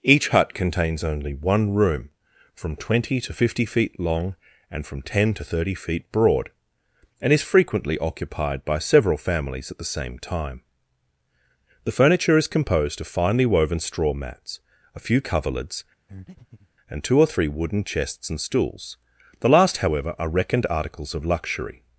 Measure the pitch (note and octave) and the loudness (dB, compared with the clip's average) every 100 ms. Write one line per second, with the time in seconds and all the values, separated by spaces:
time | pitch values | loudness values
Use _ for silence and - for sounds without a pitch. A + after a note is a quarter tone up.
0 | B2+ C#3+ - G#2+ - - F2+ F2 E2 D#2+ | 6 4 6 2 2 0 -2 0 0 0
1 | E2 D2+ D2 C#2 E2+ G#2 G#2 G2+ G2+ C#2+ | -2 -4 -6 -4 0 2 2 2 2 0
2 | B1+ _ _ _ _ - E2+ D2+ - A#2 | -8 _ _ _ _ -10 -8 -8 -2 -2
3 | - C3 - - A#2 - A2+ A#2 A2+ - | 0 -6 -6 0 0 2 0 0 0 -2
4 | E2+ E2 F2+ F#2 _ _ _ D2+ - C#2 | -2 -2 -2 -8 _ _ _ -10 -8 -10
5 | - G2+ A2 G2+ D#2 E2 E2+ F2+ - E2 | -4 0 0 -2 -4 -2 -2 -4 -4 -6
6 | _ A2 A2 C2+ - _ _ _ _ _ | _ 2 4 4 -2 _ _ _ _ _
7 | _ _ B2 D3 - F#3+ - G#2+ C#2+ D#2+ | _ _ 2 2 6 4 4 -2 -2 -2
8 | D#2+ - D#2 - D2 C2+ - D#2 - D3+ | -4 -4 -10 -4 -4 -4 -2 -2 6 6
9 | G2+ D2+ - E2 C#2 C2 - - - - | 6 0 -2 -4 -4 -8 -10 -12 -8 -8
10 | B1+ A#1+ - E2+ D2 B1+ _ _ _ _ | -8 -12 -6 -6 -6 -10 _ _ _ _
11 | _ _ _ _ _ _ _ _ - - | _ _ _ _ _ _ _ _ -6 4
12 | C#3 F3 - D#3 - D#3+ C#3+ E2+ D2 - | 4 6 4 2 2 -2 0 0 0 -6
13 | - - F2 A#2+ B2 F2 D#2 E2+ - - | -8 -2 0 2 4 4 2 -2 -4 -2
14 | D2+ C#2 C2 - - - _ _ _ - | -2 -2 -8 -12 -16 -18 _ _ _ -16
15 | - B2 - E2 D2 B1+ B1+ - - _ | 0 0 2 -2 -2 -4 -6 -12 -14 _
16 | _ G2 F#2 F#3 - - _ _ _ D2+ | _ -16 -16 -20 -20 -20 _ _ _ -10
17 | - C3+ D#3+ - D#2 D2 E2 G2+ G2+ D#2+ | 2 4 4 2 0 0 -2 -2 -2 -4
18 | C#2 - - D#2+ - C3 C#2 G1+ - - | -4 -8 -8 -8 -2 -2 -2 -4 -16 -18
19 | _ _ _ _ A#2+ D#3 F#3+ - F2+ D2+ | _ _ _ _ 6 6 6 2 0 0
20 | D2 - E2 F2 F#2 B2 - D#2+ D2+ - | -4 -4 -2 0 0 0 0 -2 -4 -8
21 | D2 D#2 D#2+ E2+ - - A1 - _ | -8 -6 0 -2 -2 -8 -8 -12 _